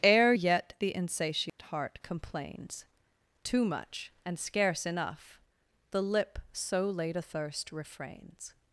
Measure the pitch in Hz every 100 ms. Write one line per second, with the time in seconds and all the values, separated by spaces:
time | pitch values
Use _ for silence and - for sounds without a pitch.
0 | 202 220 240 240 175 175 - - 196 -
1 | 175 - 156 156 - - - 156 139 -
2 | - 170 - 160 - - - - - _
3 | _ _ _ _ - 247 226 135 - -
4 | - _ 180 170 - 208 196 160 170 175
5 | 160 - - - _ _ _ _ _ 196
6 | 196 214 - - - - - 185 196 180
7 | 165 170 - 156 151 - - 156 151 -
8 | 135 - - - - _ _